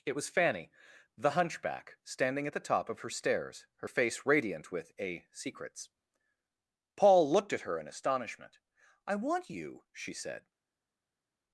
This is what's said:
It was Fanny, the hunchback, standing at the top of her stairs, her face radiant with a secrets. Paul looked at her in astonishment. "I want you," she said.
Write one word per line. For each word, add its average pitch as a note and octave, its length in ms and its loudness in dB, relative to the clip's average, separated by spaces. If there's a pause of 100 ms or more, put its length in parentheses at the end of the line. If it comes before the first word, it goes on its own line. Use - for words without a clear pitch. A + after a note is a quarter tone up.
It C3+ 100 -2
was C#3+ 140 -4
Fanny, C3 420 0 (460)
the C#3 140 2
hunchback, C#3 720 -4
standing C#3 440 -2
at D3 80 -6
the E3 80 -6
top G2 280 0
of A2 120 -8
her A#2 80 -10
stairs, E2 580 -2 (100)
her - 120 -10
face - 380 0
radiant A2+ 460 4
with E2+ 280 -6
a F2+ 320 -6
secrets. - 580 -12 (1040)
Paul F3+ 360 8
looked G#3 220 2
at A2+ 80 -2
her E2+ 180 -4
in D2+ 80 -10
astonishment. - 720 -6 (480)
"I G3 80 -2
want D#4 340 -4
you," D2 440 -10
she - 200 -10
said. - 340 -10 (1080)